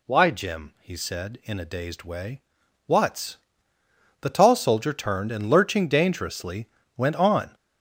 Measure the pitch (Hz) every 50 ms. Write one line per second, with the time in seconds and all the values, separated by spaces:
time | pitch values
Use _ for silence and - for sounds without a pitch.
0 | _ - 123 151 180 175 123 90 101 90 82 80 78 73 _ _ _ - 90 82
1 | - - 95 87 92 104 123 - _ - 107 95 85 80 - 90 85 85 85 -
2 | - 85 85 87 92 107 135 - _ _ _ _ _ _ _ _ _ - 156 202
3 | 208 117 - - - - - _ _ _ _ _ _ _ _ _ _ _ _ _
4 | _ _ _ _ - 139 - - 190 233 254 - - - 110 110 - 147 147 -
5 | - 107 98 95 101 113 120 107 104 107 139 180 202 202 - 214 185 143 143 143
6 | 170 185 180 - 98 80 - - - 90 85 104 117 _ _ _ _ _ _ -
7 | 123 143 - - 180 208 208 139 98 - _ _ _ _ _ _